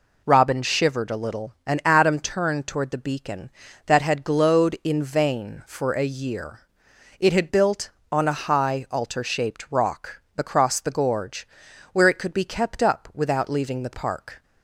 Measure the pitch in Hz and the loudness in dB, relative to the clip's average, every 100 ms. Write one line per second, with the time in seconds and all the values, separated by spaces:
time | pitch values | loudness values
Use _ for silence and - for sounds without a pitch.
0 | _ _ - 139 131 131 123 - 160 131 | _ _ 4 6 6 0 -2 0 0 0
1 | 113 110 113 107 110 _ - 147 160 156 | -6 -4 -6 -6 -10 _ -4 -2 4 6
2 | 160 151 - - 170 147 139 147 135 135 | 6 2 -4 -4 -2 -4 -4 -6 -6 -6
3 | 139 135 - 98 123 _ - - - 147 | -6 -8 -8 -10 -12 _ -20 -20 2 4
4 | 147 143 139 151 156 165 165 160 160 151 | 4 -2 0 2 4 4 2 0 -2 -2
5 | 139 151 147 123 104 107 - - 131 127 | 0 0 0 0 -8 -14 -18 -4 -2 -2
6 | 139 131 135 107 80 107 _ _ _ _ | -4 -4 -6 -6 -8 -16 _ _ _ _
7 | - _ 185 180 160 196 196 202 - _ | -20 _ 2 2 2 2 2 0 -10 _
8 | _ 151 151 147 - 147 135 135 127 135 | _ 0 0 -2 0 0 2 -2 -4 -6
9 | 117 127 123 - 117 - - 135 107 80 | -4 -6 -6 -4 -4 -6 -4 0 0 -4
10 | - - _ - - 151 131 - 151 139 | -16 -20 _ -10 -2 2 2 0 -4 -2
11 | 135 110 98 - - _ - - - 185 | -2 -2 -6 -12 -16 _ -20 -20 -6 4
12 | 185 175 185 196 185 - 233 - 226 - | 4 4 -4 -4 -4 -4 -4 0 0 0
13 | - - 147 135 - 143 131 127 123 - | -6 -6 -2 0 -2 -4 -4 -6 -8 -6
14 | 123 95 - - _ _ | -6 -6 -10 -20 _ _